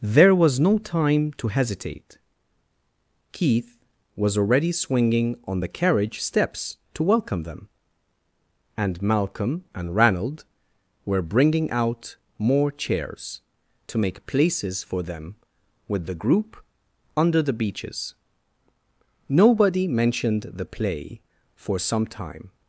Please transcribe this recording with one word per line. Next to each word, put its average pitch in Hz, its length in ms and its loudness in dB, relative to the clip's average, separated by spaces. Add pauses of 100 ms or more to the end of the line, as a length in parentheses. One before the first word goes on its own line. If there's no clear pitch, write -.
There 139 300 6
was 160 260 4
no 196 200 4
time 151 580 0
to 117 120 -4
hesitate. 107 680 -4 (1160)
Keith 120 440 0 (380)
was 101 200 0
already 123 360 2
swinging 117 640 0 (120)
on 95 140 -2
the 87 80 -2
carriage 113 540 -2
steps - 560 -4 (160)
to 160 100 -4
welcome 180 400 0
them, 82 240 -12 (1080)
and 95 240 -2
Malcolm 107 640 -2 (100)
and 87 180 -6
Ranald 110 520 0 (580)
were 95 180 0
bringing 151 480 2
out 117 460 -2 (220)
more 139 340 2
chairs - 680 -6 (460)
to - 100 -4
make 98 280 -2
places 135 580 -2
for 90 200 -4
them 82 320 -10 (540)
with 95 160 -2
the 90 100 -6
group 143 400 0 (640)
under 165 240 2
the 139 120 -2
beeches. - 600 -6 (1120)
Nobody 190 580 4
mentioned 117 680 0
the 92 120 -6
play 98 540 -6 (380)
for 98 200 -4
some 110 300 -2
time. 90 440 -12 (180)